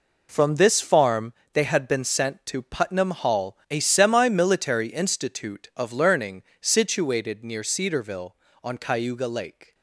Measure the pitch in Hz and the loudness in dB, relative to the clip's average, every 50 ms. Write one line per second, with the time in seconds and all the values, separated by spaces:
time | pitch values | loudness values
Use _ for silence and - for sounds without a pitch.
0 | _ _ _ _ _ _ - - 147 147 151 147 185 226 - - - - 185 160 | _ _ _ _ _ _ 2 2 2 2 6 6 6 6 6 2 0 4 4 6
1 | 139 123 113 110 110 117 _ _ _ _ _ 151 147 127 156 147 135 - 147 131 | 6 4 2 0 -4 -8 _ _ _ _ _ 0 0 2 0 -2 0 0 -2 -2
2 | 127 - - - 135 135 - _ _ - - 135 117 _ - - 180 - 185 185 | -2 -4 -2 -2 -2 -4 -4 _ _ -10 -10 -10 -10 _ -2 -2 -2 -2 0 -2
3 | 190 185 175 - - 127 113 101 95 95 _ _ _ _ 147 151 147 - - - | -2 -2 -4 -4 -2 -2 0 0 -4 -8 _ _ _ _ -6 -4 0 0 4 6
4 | 196 214 233 240 247 254 214 175 175 190 190 170 - 151 123 113 110 120 - 151 | 6 6 6 4 4 4 4 2 4 2 2 0 0 -2 0 -2 -2 -4 -4 -4
5 | 185 185 - - - 123 _ - - 107 101 - - - _ - 123 117 120 127 | -2 -2 -2 -4 -4 -6 _ -8 -10 -10 -10 -10 -16 -18 _ -8 -8 -6 -2 2
6 | 156 185 190 143 110 98 95 92 _ _ _ _ - - - 220 226 - - - | 2 2 2 2 -2 -6 -10 -14 _ _ _ _ -4 0 2 2 2 2 0 -2
7 | 170 135 123 113 107 110 107 107 117 117 117 110 107 - - - 185 196 160 135 | 0 0 0 0 -2 -4 -8 -8 -8 -8 -8 -8 -6 -6 -4 -4 -2 -2 -2 -4
8 | 107 104 98 92 90 90 _ _ _ _ _ _ - 120 123 117 - - 127 117 | -4 -4 -8 -8 -10 -12 _ _ _ _ _ _ -10 -10 -10 -8 -4 -4 -2 -2
9 | 120 123 123 120 131 120 117 117 95 78 _ _ - _ _ _ | -2 -4 -4 -6 -6 -6 -6 -6 -8 -8 _ _ -20 _ _ _